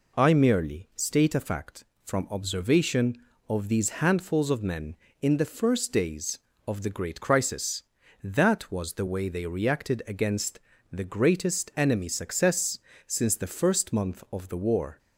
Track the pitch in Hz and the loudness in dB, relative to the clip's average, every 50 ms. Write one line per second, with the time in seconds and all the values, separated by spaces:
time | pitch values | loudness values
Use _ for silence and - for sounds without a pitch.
0 | _ _ _ 123 127 151 165 147 135 127 110 90 80 73 73 85 - _ _ - | _ _ _ 4 6 6 8 8 6 6 6 4 2 -2 -6 -10 -14 _ _ -8
1 | - - - 147 156 156 - 139 - - 98 71 - - _ - - _ _ _ | -8 0 2 4 4 4 2 -2 -2 -2 -6 -6 -6 -12 _ -20 -20 _ _ _
2 | _ - - 98 92 - 104 98 101 95 95 92 90 107 143 175 165 - - 127 | _ -4 -4 -4 -4 -4 -6 -6 -6 -4 -6 -4 2 4 4 4 4 2 2 2
3 | 120 120 120 - _ _ _ _ _ - 110 107 101 101 113 113 107 - - - | 2 2 -2 -6 _ _ _ _ _ -4 -4 -2 0 0 0 0 0 0 -2 0
4 | 151 170 190 180 - - 160 156 147 139 143 117 104 95 85 80 78 78 80 _ | 2 2 2 2 0 0 0 0 2 0 -2 -2 0 -2 -4 -4 -6 -10 -12 _
5 | _ _ _ _ - 139 147 143 147 - - - 226 226 247 233 - - - 113 | _ _ _ _ 2 2 2 2 0 -4 -2 -2 0 0 2 0 -2 0 0 0
6 | 90 82 78 76 - - - - _ _ _ _ _ - 104 101 98 101 95 - | 0 0 -4 -8 -8 -8 -8 -10 _ _ _ _ _ -6 -6 -4 -4 -6 -4 -4
7 | 92 85 82 - - - 135 135 - - - 69 - - - - _ _ _ _ | -6 -6 -6 -8 0 2 2 2 2 -2 -6 -6 -6 -6 -8 -8 _ _ _ _
8 | _ _ _ _ - 98 95 139 170 220 214 208 - - - 90 85 85 - - | _ _ _ _ -10 -2 2 4 4 4 4 0 -4 -6 -6 -4 -4 -6 -4 -4
9 | 98 92 92 95 98 95 85 90 87 85 85 92 104 123 143 147 - - 131 117 | -4 -2 -2 -2 -2 -2 -2 -4 -4 -4 -2 0 0 0 0 0 0 -2 -2 -2
10 | - - 101 95 107 104 104 104 - - _ - _ _ _ _ _ _ - 90 | -2 -10 -4 -2 0 0 0 -2 -2 -6 _ -12 _ _ _ _ _ _ -8 -8
11 | 95 92 - 98 120 160 185 185 - 180 170 - - - _ - 147 143 120 101 | -8 -6 0 2 4 4 4 2 0 -4 -4 -4 -6 -6 _ 0 2 2 2 0
12 | 90 85 - - 73 - - - 175 185 175 - - - - - _ _ - - | -2 -4 -6 -8 -8 -6 -2 2 2 2 2 2 -4 -4 -6 -8 _ _ -20 -20
13 | _ _ - - 123 113 - - - 92 - - 170 180 185 - - - - 110 | _ _ -2 0 0 0 0 -2 -4 -8 -4 0 2 2 2 2 -2 0 0 0
14 | 98 95 87 - - _ - 95 92 92 90 90 95 113 117 95 73 69 78 _ | 0 -2 -4 -8 -12 _ -10 -10 -8 -6 -6 -2 0 2 2 2 0 -4 -10 _
15 | _ _ _ | _ _ _